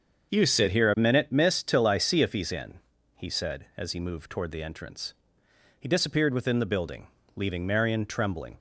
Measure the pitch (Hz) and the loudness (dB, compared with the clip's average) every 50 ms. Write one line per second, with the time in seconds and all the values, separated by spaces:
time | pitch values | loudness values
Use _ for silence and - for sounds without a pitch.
0 | _ _ _ _ _ _ 196 214 196 135 - - 107 90 90 117 113 107 104 110 | _ _ _ _ _ _ 2 4 4 4 4 2 2 4 4 4 4 6 6 4
1 | 113 117 120 147 - - 131 139 160 180 175 - - - - 135 113 107 101 98 | 4 4 4 4 2 2 2 2 2 2 2 -2 -2 0 2 4 4 4 2 2
2 | - - 185 165 127 98 - 104 85 - 92 73 60 52 - - _ _ _ _ | 0 0 2 2 2 2 0 -6 -4 -4 -6 -8 -8 -12 -16 -20 _ _ _ _
3 | _ _ _ _ - 82 - - 95 82 69 69 - _ _ - 92 85 - 87 | _ _ _ _ -12 -8 -6 -6 -6 -6 -6 -8 -12 _ _ -10 -8 -6 -6 -6
4 | 87 87 87 80 - - - 104 90 82 82 80 80 80 78 - 82 57 50 - | -6 -6 -6 -8 -10 -8 -6 -6 -6 -4 -6 -8 -8 -8 -10 -12 -14 -16 -14 -14
5 | - - _ _ _ _ _ _ _ _ _ _ _ _ _ _ - 123 160 180 | -14 -14 _ _ _ _ _ _ _ _ _ _ _ _ _ _ -4 -2 -2 -2
6 | - 147 - 151 156 147 123 127 - 127 120 120 117 87 104 92 85 71 67 53 | -2 0 0 2 2 2 2 0 0 0 0 0 0 0 -2 -2 -2 -4 -8 -14
7 | - - _ _ _ _ _ - 101 98 87 87 90 95 104 110 113 113 113 110 | -16 -20 _ _ _ _ _ -6 -4 -4 -2 -4 -2 0 2 2 2 2 0 -2
8 | 104 - - - 110 98 90 78 65 60 - - | -4 -4 -4 -2 -2 -2 -2 -6 -8 -12 -14 -18